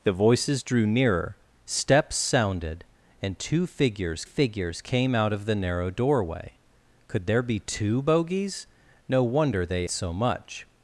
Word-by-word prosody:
The 105 - +3
voices 120 +7 +3
drew 120 -4 +2
nearer, 115 -2 +2 0.3
steps - - +3
sounded, 85 -3 0 0.4
and 95 -3 -5
two 155 - -1
figures 100 - -2
figures 100 - -2
came 125 +4 0
out 110 -2 +2
of 100 0 -5
the 110 -1 +1
narrow 90 -1 -2
doorway. 105 - -1 0.6
Could 90 - -4
there 120 +4 +3
be 115 -4 -2
two 110 +6 -2
Bogies? 175 +5 0 0.4
No 130 -1 +3
wonder 120 - +1
they 90 -1 -3
so 90 -5 -3
much. 85 - -3
110 Hz, 145 wpm, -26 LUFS, 90-130 Hz, 0.6 s, The